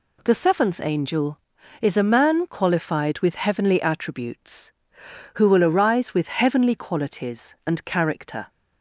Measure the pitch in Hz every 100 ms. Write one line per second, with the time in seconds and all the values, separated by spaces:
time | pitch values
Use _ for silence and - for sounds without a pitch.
0 | _ _ - 233 359 370 220 175 151 151
1 | 139 160 147 147 _ _ - - 214 208
2 | 202 240 294 320 349 - 185 170 - 156
3 | 151 151 180 - 208 202 202 185 160 160
4 | - 131 120 - - - - _ _ -
5 | - - - - 208 190 170 175 214 240
6 | 247 185 - - 247 262 247 233 - 160
7 | 143 - 127 117 - _ - 165 - 185
8 | 160 - - 117 101 _ _ _